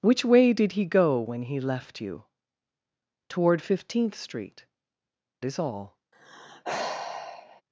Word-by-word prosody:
"Which 245 +5 +4
way 245 0 +8
did 215 -3 +2
he 205 +2 -1
go 165 -7 +4
when 120 +1 -6
he 140 +3 -5
left 130 -1 -6
you?" - - -10 1.0
"Toward 175 -2 +2
Fifteenth 210 +5 -2
Street." 110 - -11 0.8
"Is 135 +2 -6
all." 100 - -6
170 Hz, 110 wpm, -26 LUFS, 125-210 Hz, 1.0 s, way